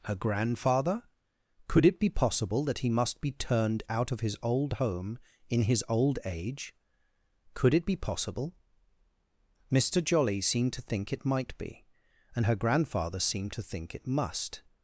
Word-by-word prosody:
Her 105 - -4
grandfather? 120 - 0 0.6
could 165 -1 +5
it 180 +2 +6
be 210 - +2
possible 125 - +1
that 135 -4 -2
he 125 - -1
must 120 0 +1
be 145 - -3
turned 110 -4 -1
out 115 +3 -2
of 125 - -3
his 110 -2 -3
old 130 +3 -1
home 105 0 -4 0.3
in 120 -1 +1
his 115 -1 +3
old 125 +4 +1
age? 95 +10 -7 0.8
could 125 - +3
it 165 +1 +3
be 195 +2 -1
possible? 155 -2 -3 1.2
Mister 135 +7 +6
Jolly 150 - +1
seemed 120 +6 +5
to - - -6
think 105 -4 -6
it 135 - -6
might 135 -2 -2
be, - - -12 0.5
and 120 - 0
her 115 +1 +2
grandfather 115 - -1
seemed 100 +1 +3
to 115 - -6
think 85 -3 -10
it - - -13
must. 140 +3 -2
120 Hz, 160 wpm, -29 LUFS, 110-135 Hz, 1.2 s, it